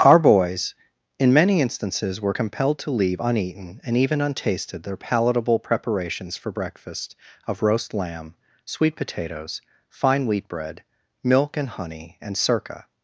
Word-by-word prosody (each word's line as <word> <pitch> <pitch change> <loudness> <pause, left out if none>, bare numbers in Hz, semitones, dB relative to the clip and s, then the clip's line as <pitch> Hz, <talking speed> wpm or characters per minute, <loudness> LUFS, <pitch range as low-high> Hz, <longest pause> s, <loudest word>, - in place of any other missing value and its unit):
Our - - +12
boys, 95 - +4 0.5
in 130 -2 +6
many 170 +6 +6
instances, 100 -6 -2
were 100 -2 0
compelled 135 +7 -1
to 150 - -5
leave 95 -7 +1
uneaten 100 -4 -3
and 120 -1 -1
even 135 +3 +3
untasted 135 -10 -2
their 100 -1 -6
palatable 120 -1 +2
preparations 95 -6 -2
for - - -7
breakfast - - -7 0.3
of - - -5
roast 110 +1 +1
lamb, 85 -4 -5 0.3
sweet 155 0 +1
potatoes, 80 - -6 0.3
fine 135 0 +2
wheat 105 -2 -2
bread, 80 -2 -8 0.4
milk 130 +3 +3
and 145 -3 -2
honey, 80 -4 -10
and 100 -2 -7
circa. - - 0
110 Hz, 145 wpm, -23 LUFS, 90-130 Hz, 0.5 s, Our